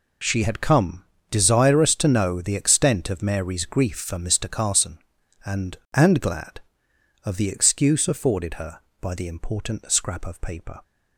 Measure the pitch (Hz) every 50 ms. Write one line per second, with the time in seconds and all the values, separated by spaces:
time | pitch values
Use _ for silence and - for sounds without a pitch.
0 | _ _ _ _ - - - 117 107 92 110 - - - 160 135 101 82 85 92
1 | - _ _ _ _ _ - 107 90 101 117 117 131 139 139 151 160 - - -
2 | - 151 127 110 98 90 90 87 87 104 101 98 - - - - - 143 117 92
3 | - - 98 - 101 101 101 98 92 90 92 87 - - - 139 135 101 76 -
4 | - - 95 90 87 90 - - - 98 - - 110 104 98 - - - 78 -
5 | _ _ _ _ _ _ _ _ - 98 98 98 95 92 - - _ _ - 127
6 | 151 190 185 120 - 101 82 78 78 - _ - _ _ _ _ _ _ _ _
7 | _ _ _ _ _ 107 92 92 107 95 - - - - - - 143 139 156 147
8 | - - 147 - - 139 104 92 87 82 - - 80 78 - - _ _ _ _
9 | - 92 90 90 90 85 82 82 - - 110 104 - - 110 98 - - - -
10 | - - 90 92 - 90 85 - - - 87 82 _ - - - _ _ _ _
11 | _ _ _